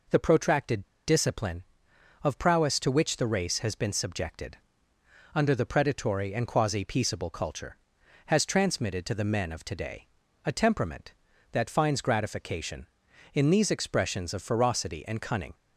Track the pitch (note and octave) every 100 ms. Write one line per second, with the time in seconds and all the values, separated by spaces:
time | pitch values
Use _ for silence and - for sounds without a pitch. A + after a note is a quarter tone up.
0 | _ D3 - D#3+ - D3 - A2 - _
1 | - D#3 C#3+ - G2 E2+ - _ _ _
2 | _ _ D3 - F3+ E3+ D3+ - C#3+ C3
3 | E3 - A#2+ G#2+ F2 - A2 - G#2+ -
4 | G2 - E2 - - - _ _ _ _
5 | _ - - D#3 D3 B2+ B2 D3+ C#3+ B2+
6 | A#2 G2 G2 G#2+ A#2 B2+ G#2+ G#2 F#2+ C3+
7 | A#2 F2+ F2 - E2 - - - _ _
8 | _ - - D#3 - F#3+ F#3+ - G#2+ F2+
9 | - A2 G#2 G#2+ F2 E2 - F2 D2 -
10 | _ _ _ _ - - A3+ A3 F#2+ C#2
11 | - _ _ _ _ A#2+ A#2 - D#3 C#3
12 | - A2 G#2 F#2 - E2+ - C2+ - _
13 | _ - - D3+ C#3+ G3 G#3 E3+ - A#2+
14 | F#2+ G#2 F2 G2 - A#2 B2 A2+ F2+ E2
15 | - A2 - A2+ C2+ - _